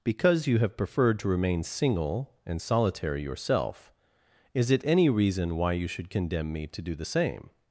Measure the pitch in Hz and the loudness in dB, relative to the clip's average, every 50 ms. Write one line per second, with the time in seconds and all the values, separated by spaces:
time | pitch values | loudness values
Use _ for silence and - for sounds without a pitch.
0 | _ 120 110 - - 180 175 165 151 139 120 110 117 98 - - 104 - - - | _ -2 -2 4 4 4 4 4 2 2 4 4 2 2 0 -4 -6 -4 0 2
1 | 127 117 110 101 - 101 92 90 92 92 90 82 80 - - - 151 139 110 85 | 4 4 2 2 0 0 0 2 2 2 0 0 -2 -6 -4 -2 0 0 0 0
2 | 78 73 85 117 135 - _ _ _ 92 85 82 - - 117 117 117 95 - - | -2 -2 -4 -4 -6 -10 _ _ _ -8 -8 -8 -4 0 0 2 2 0 -2 -2
3 | - 78 71 71 73 69 65 - - - 135 95 62 53 - - - _ _ _ | -6 -4 -4 -4 -6 -8 -8 -8 -2 -2 0 0 0 -4 -8 -12 -20 _ _ _
4 | _ _ _ _ _ _ _ _ _ _ _ 131 120 120 135 131 - 143 165 185 | _ _ _ _ _ _ _ _ _ _ _ 0 2 2 2 2 2 2 4 4
5 | 180 151 117 104 104 98 90 92 87 85 82 80 87 87 87 87 87 82 - - | 4 4 4 4 4 4 2 0 -2 0 0 0 0 0 0 -2 -4 -6 -6 -8
6 | 87 90 - 107 90 80 85 82 78 78 78 78 78 76 - - 82 87 80 73 | -10 -6 -4 -4 -2 -2 -2 -2 -2 -4 -4 -6 -8 -8 -10 -10 -8 -8 -6 -6
7 | 78 - - 165 175 107 62 50 - - _ _ _ _ | -8 -4 -2 -2 -2 -2 -4 -8 -14 -20 _ _ _ _